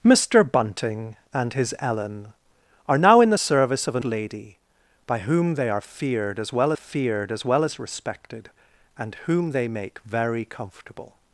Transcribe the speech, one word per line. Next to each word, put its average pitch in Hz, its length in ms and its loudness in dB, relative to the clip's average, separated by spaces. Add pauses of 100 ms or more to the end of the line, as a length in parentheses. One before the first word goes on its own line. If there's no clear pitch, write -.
Mister 240 400 8
Bunting 113 680 -2 (180)
and 120 220 -2
his 131 260 -2
Ellen 107 500 -6 (580)
are 139 100 2
now 208 240 8
in 226 80 6
the 208 80 2
service 135 540 0
of 123 80 -4
an 120 80 -2
lady, 107 540 -8 (500)
by 120 120 -2
whom 165 380 0
they 131 120 -2
are 104 140 -2
feared 107 560 -4
as 110 160 -8
well 135 220 2
feared 110 560 -4
as 110 160 -6
well 127 180 2
as 151 160 -4
respected, - 720 -12 (480)
and 110 180 -8 (100)
whom 170 280 -2
they 123 160 -2
make 107 360 -8
very 117 380 -2
comfortable. - 720 -14 (200)